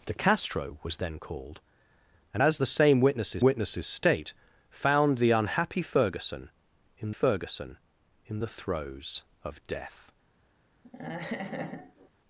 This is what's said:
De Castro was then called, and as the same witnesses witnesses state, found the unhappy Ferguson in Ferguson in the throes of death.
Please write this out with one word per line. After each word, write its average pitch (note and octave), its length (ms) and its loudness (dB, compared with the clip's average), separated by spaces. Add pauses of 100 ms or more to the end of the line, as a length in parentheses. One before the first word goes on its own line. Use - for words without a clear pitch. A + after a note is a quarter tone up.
De - 80 -4
Castro D2 680 0
was - 140 -6
then D#2+ 220 -6
called, C#2 420 -12 (720)
and G#2 100 2
as D#3 160 4
the C3 100 0
same D3 340 6
witnesses B2 440 2
witnesses A#2+ 460 2
state, G#2 460 0 (380)
found C#3+ 480 2
the A#2 140 6
unhappy A2+ 500 0
Ferguson F#2 680 0 (480)
in G#2+ 140 -6
Ferguson E2+ 680 -2 (480)
in G#2+ 140 -6
the A2 80 -2
throes C#2+ 760 -8 (200)
of D2+ 240 -12
death. - 440 -10 (2250)